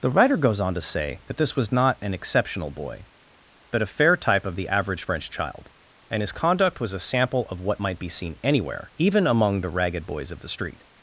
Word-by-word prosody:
The 125 - +1
writer 255 - +6
goes 125 - +2
on 95 -2 -1
to 90 - -5
say 75 -2 0
that - - -8
this 155 -3 +1
was 120 -5 -1
not 130 +1 +3
an 100 -1 -4
exceptional 90 - 0
boy, - - -11 0.7
but 120 -2 0
a 105 - -1
fair 165 - +5
type 100 - +1
of 95 - -5
the 95 -1 -6
average - - -1
French - - -4
child, - - -7 0.4
and 110 - -2
his 105 - -1
conduct 180 0 +1
was 110 -5 -3
a 95 - -5
sample 125 +4 +3
of 95 -1 -9
what 100 +2 -3
might 95 -3 -3
be 90 - -8
seen 85 -2 +1
anywhere, - - -1
even 200 +4 +3
among 105 -4 +2
the 90 - -5
ragged 90 -1 -2
boys - - -7
of - - -11
the - - -9
street. - - -5
105 Hz, 230 wpm, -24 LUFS, 90-130 Hz, 0.7 s, writer